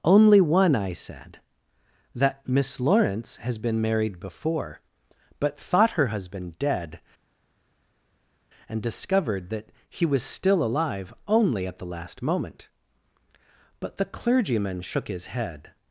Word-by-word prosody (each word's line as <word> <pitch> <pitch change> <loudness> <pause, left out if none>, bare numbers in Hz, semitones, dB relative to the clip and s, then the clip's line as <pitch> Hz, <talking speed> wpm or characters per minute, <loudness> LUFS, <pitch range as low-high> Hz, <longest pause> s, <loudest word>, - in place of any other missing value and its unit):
"Only 205 +3 +9
one," 175 -1 +5
I 100 -5 -2
said, 85 - -12 0.7
"that 135 +1 +1
Miss 135 0 +1
Lawrence 125 - +2
has 120 -2 -4
been 110 0 -1
married 110 -4 -1
before, 155 - -5 0.6
but 145 0 -1
thought 210 0 +3
her 125 -7 +2
husband 90 -4 -7
dead, 85 - -2 1.7
and 110 0 -5
discovered 115 - -1
that 110 0 -7 0.2
he 170 - -1
was 135 -5 +1
still 190 +5 +2
alive 115 - -2
only 200 - +3
at 95 - -8
the 90 - -10
last 85 -1 -9
moment." - - -3 1.1
But - - -8
the 195 - -1
clergyman 115 - 0
shook 90 - -4
his 90 -3 -6
head. 95 -12 -7
120 Hz, 130 wpm, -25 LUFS, -, 1.7 s, Only